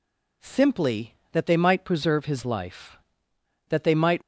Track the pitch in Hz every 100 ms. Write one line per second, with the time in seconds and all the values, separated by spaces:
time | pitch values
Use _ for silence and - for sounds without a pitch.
0 | _ _ _ _ - - 285 214 143 107
1 | 120 _ _ 165 - 170 175 185 - 165
2 | 160 151 151 135 123 107 90 - - -
3 | _ _ _ _ _ _ _ 156 165 156
4 | 165 175